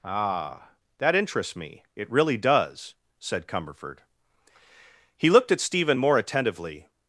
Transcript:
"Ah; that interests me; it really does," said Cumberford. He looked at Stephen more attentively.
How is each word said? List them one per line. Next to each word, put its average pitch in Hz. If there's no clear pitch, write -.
"Ah; 92
that 160
interests 190
me; 80
it 104
really 139
does," 107
said 90
Cumberford. 73
He 156
looked 220
at 180
Stephen 151
more 135
attentively. 85